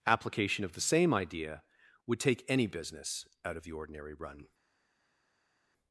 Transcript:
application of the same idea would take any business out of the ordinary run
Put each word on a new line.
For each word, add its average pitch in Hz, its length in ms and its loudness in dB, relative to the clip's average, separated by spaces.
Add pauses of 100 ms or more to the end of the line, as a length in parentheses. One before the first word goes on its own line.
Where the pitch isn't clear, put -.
application 107 580 2
of 87 80 -8
the - 80 -8
same 160 320 6
idea 80 500 -2 (440)
would 117 120 0
take 127 280 4
any 131 180 4
business 80 640 -8 (160)
out 85 120 -4
of 80 100 -10
the 82 80 -10
ordinary 76 400 -10
run 73 360 -14 (1400)